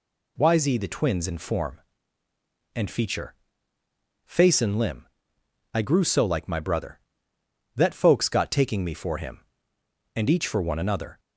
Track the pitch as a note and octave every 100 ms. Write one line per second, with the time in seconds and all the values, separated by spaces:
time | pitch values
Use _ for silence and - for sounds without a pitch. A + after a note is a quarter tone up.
0 | _ _ _ - D3+ E3+ C#3+ A#2+ G2 -
1 | D3 F#2 F2 E2 - G#2 D2 C2+ _ _
2 | _ _ _ _ _ _ _ A#2+ G#2 -
3 | A2+ - C#2 _ _ _ _ _ _ _
4 | _ _ _ - F#3 - G#2+ G#2 G#2+ B1+
5 | _ _ _ _ _ _ _ A2+ G#2+ F3+
6 | F3+ - G#2 E2 - E2 E2 E2 D2 -
7 | _ _ _ _ _ _ _ A#2 F3 -
8 | F3 C3 - A#2+ E2+ - C3+ G#2 F2 D#2+
9 | F2 D#2 C2+ A1 _ _ _ _ _ _
10 | _ - G#2+ E3+ - G#2+ E2 D#2 F#2+ F#2+
11 | D#2+ - _